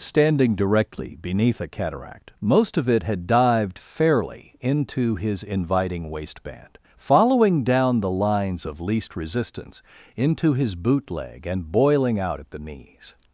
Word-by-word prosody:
Standing 150 -7 +3
directly 105 +2 -1
beneath 110 +6 -1
the - - -6
cataract, - - -9
most 195 - +3
of 135 -6 -1
it 115 -2 +3
had 95 -6 -4
dived 115 -4 +3
fairly 160 -7 -1
into 130 -4 -1
his 105 -2 -4
inviting 95 -4 -2
waistband, 75 -1 -12 0.2
following 210 - +4
down 125 -1 +3
the 95 - -2
lines 95 -2 -1
of 75 - -9
least 105 +4 -3
resistance 85 +8 -6 0.3
into 155 +5 +1
his 125 -8 -1
boot 125 +10 0
leg - - -9
and 90 -3 -5
boiling 135 -6 +3
out 90 -1 -4
at - - -19
the - - -11
knees. 75 -3 -16
110 Hz, 145 wpm, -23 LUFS, 95-130 Hz, 0.3 s, following